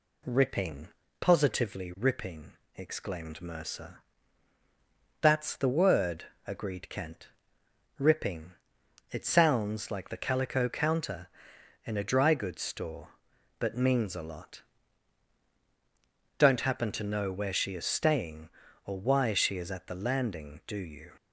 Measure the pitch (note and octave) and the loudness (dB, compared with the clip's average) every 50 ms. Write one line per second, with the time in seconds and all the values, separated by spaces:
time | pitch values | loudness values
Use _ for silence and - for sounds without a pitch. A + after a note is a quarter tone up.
0 | _ _ _ _ _ C#3 A#2+ B2+ C3+ - - G2+ F#2+ E2+ D2+ C#2+ D2+ - _ _ | _ _ _ _ _ 0 2 2 2 2 2 -4 -4 -4 -6 -10 -12 -14 _ _
1 | _ _ _ _ - - F3 D3+ D3 B2+ - - A#2+ G#2 - G2 F#2 F2 F2+ F#2+ | _ _ _ _ 6 6 6 6 6 2 2 0 -2 -2 -2 -6 -8 -8 -6 0
2 | A2 C3+ B2+ - - F#2+ F2 D#2 D2 - - _ _ _ _ - F#2 - - - | 0 0 0 0 -8 -8 -8 -10 -14 -16 -18 _ _ _ _ -12 -10 -10 -10 -8
3 | - G#2+ F#2 E2+ E2 D#2+ D#2 - F2 E2+ E2 D#2+ D#2+ - - - D#2+ D#2+ F#2 - | -6 -6 -6 -6 -6 -8 -10 -8 -8 -8 -8 -8 -8 -8 -8 -10 -12 -14 -16 -20
4 | _ _ _ _ _ _ _ _ _ _ _ _ _ _ _ _ _ _ _ _ | _ _ _ _ _ _ _ _ _ _ _ _ _ _ _ _ _ _ _ _
5 | _ _ _ _ - D3+ D3+ D3+ - - - - - B2+ B2+ D#3 F#3 G3 D#3 A2 | _ _ _ _ 4 4 4 4 -2 -10 -4 0 0 2 4 4 6 6 6 4
6 | F#2 F2 E2+ D#2+ - - _ _ _ - G2+ - - G2 F#2 F2+ - - - G#2 | 4 0 -2 -6 -10 -18 _ _ _ -8 -6 -4 -4 -6 -6 -6 -10 -10 -8 -8
7 | F2 D#2+ E2 _ - - _ _ _ _ _ _ _ _ _ _ _ _ _ - | -8 -8 -12 _ -20 -20 _ _ _ _ _ _ _ _ _ _ _ _ _ 2
8 | C#3 D3+ D3+ - - G#2 F2 D#2+ D#2 F2 - _ _ _ _ _ _ _ _ - | 4 4 4 4 0 -4 -4 -4 -12 -14 -20 _ _ _ _ _ _ _ _ -20
9 | _ _ - A#2 - - - F3 E3 D#3 C3+ A2+ G#2 G2+ G#2+ G#2+ - - G#2+ G2 | _ _ -8 -6 -4 4 6 6 6 8 6 2 2 0 -2 -4 -4 -6 -6 -6
10 | - - - - - - C3 B2+ C3 - - C3+ B2 A#2+ - - D3+ D#3 E3 E3 | -6 -8 -10 -8 -2 -2 0 0 0 0 0 0 0 0 0 0 0 2 2 0
11 | - - F#2+ E2 F2+ - _ - - - - - - - _ _ _ B2 A2 G2+ | -2 -4 -8 -8 -10 -16 _ -20 -20 -20 -20 -20 -20 -20 _ _ _ -2 -2 -2
12 | G2+ - B2+ C3 C#3 D#3 D#3+ B2+ G#2+ F#2 E2+ - - - - - F#2 E2 D#2+ D#2 | 0 2 2 4 6 4 4 2 0 -6 -6 -6 -10 -10 -6 -6 -6 -6 -6 -10
13 | D2+ - - _ _ _ _ _ _ _ _ _ B2 A2 - A#2+ B2+ C3 B2+ B2 | -12 -16 -20 _ _ _ _ _ _ _ _ _ -4 -4 0 2 2 4 4 2
14 | A2 F#2+ - E2+ D#2+ D#2+ D#2 D#2 E2+ _ - - _ _ _ _ _ _ _ _ | 0 -2 -4 -8 -8 -8 -10 -12 -14 _ -18 -20 _ _ _ _ _ _ _ _
15 | _ _ _ _ _ _ _ _ _ _ _ _ _ _ _ _ _ _ _ _ | _ _ _ _ _ _ _ _ _ _ _ _ _ _ _ _ _ _ _ _
16 | _ _ _ _ _ _ _ _ D3+ C#3 B2+ A#2 - C3+ B2 - A#2+ G#2+ - - | _ _ _ _ _ _ _ _ 6 6 6 6 0 -2 0 0 -2 -2 -2 -4
17 | G#2 G2+ G#2 G#2+ G2+ G2 F#2 F#2 G#2 G2 F#2 - - G2+ F#2+ F2 - - - - | -4 -2 -2 -2 -2 -2 -2 -2 -4 -2 -2 -2 -4 -4 -4 -6 -4 -4 -4 2
18 | - D#3 D#3 B2+ F2+ D#2+ D#2 D#2 D#2+ - _ - - - - _ _ - G2 F#2+ | 2 2 2 2 -2 -4 -10 -12 -14 -16 _ -20 -20 -20 -20 _ _ -8 -8 -2
19 | G2 A#2+ C3+ C#3 C3 A2+ G#2 - - - G2 F#2 F2 F2+ F#2+ F2+ _ - F2+ F#2 | 2 2 4 4 4 2 2 2 0 0 0 -4 -4 -4 -6 -8 _ -8 -8 -4
20 | G2+ A#2+ C3 C3+ B2+ A2+ F2 D#2+ D2 D2 D2 D2+ _ - G#2 G#2 F#2 E2 D2+ D2 | -2 -2 0 0 0 -2 -4 -6 -10 -10 -14 -14 _ -8 -6 -6 -6 -8 -10 -14
21 | D#2 D#2+ - - _ _ | -16 -18 -20 -20 _ _